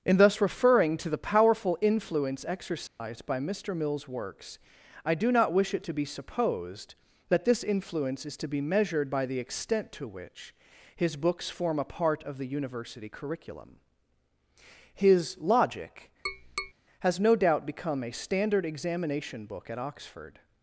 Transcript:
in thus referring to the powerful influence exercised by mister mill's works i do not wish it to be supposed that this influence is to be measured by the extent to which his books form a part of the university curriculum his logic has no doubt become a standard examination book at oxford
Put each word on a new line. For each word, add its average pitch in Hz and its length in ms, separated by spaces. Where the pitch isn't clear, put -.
in 185 120
thus 196 240
referring 196 560
to 165 120
the 151 80
powerful 214 640
influence 160 680
exercised 120 800
by 131 120
mister 185 360
mill's 147 320
works 117 500
i 165 80
do 190 180
not 226 220
wish 190 220
it - 80
to 170 100
be 147 120
supposed 110 920
that 175 160
this 240 180
influence 160 640
is 147 120
to 160 100
be 143 140
measured 160 500
by 135 160
the 127 120
extent - 540
to 135 140
which 92 480
his 165 200
books 170 340
form 165 280
a 139 80
part 156 380
of 139 160
the 135 80
university 127 600
curriculum 104 680
his 185 480
logic 156 720
has 180 200
no 220 160
doubt 170 300
become 143 360
a 120 100
standard 196 520
examination 151 840
book 104 240
at 113 80
oxford 82 640